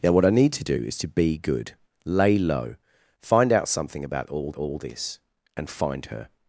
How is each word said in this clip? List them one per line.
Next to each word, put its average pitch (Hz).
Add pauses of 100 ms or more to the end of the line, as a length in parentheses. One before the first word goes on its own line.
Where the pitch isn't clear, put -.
Now 87
what 90
I 95
need 131
to -
do 71
is 57
to -
be 80
good 64 (320)
lay 98
low 65 (460)
find 120
out 101
something 73
about 67
all 73
all 73
this, 64 (360)
and 76
find 71
her!" 57 (200)